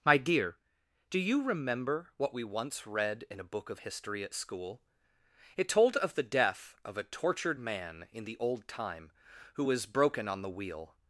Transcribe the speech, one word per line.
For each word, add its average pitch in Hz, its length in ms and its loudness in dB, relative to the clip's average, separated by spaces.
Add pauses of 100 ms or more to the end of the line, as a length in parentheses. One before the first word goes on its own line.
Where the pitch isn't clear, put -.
"My 147 140 8
dear, 131 400 2 (540)
do 185 80 0
you 233 240 2
remember 147 720 -2
what 139 160 0
we 120 100 -4
once 113 440 -4
read 107 420 0
in 98 100 -10
a 95 40 -10
book 98 260 -6
of 104 120 -8
history 104 440 -8
at 101 100 -8
school? 92 480 -8 (760)
It 185 100 0
told 240 300 6
of 190 180 0
the 143 80 0
death 117 640 2
of 101 120 -6
a 104 60 -2
tortured 170 560 -2
man, 90 540 -8
in 113 120 -10
the 110 140 -8
old 120 300 -2
time, 82 420 -8 (440)
who 143 100 -2
was 131 240 2
broken 135 420 2
on 98 140 -2
the 98 80 -4
wheel. 87 460 -8 (140)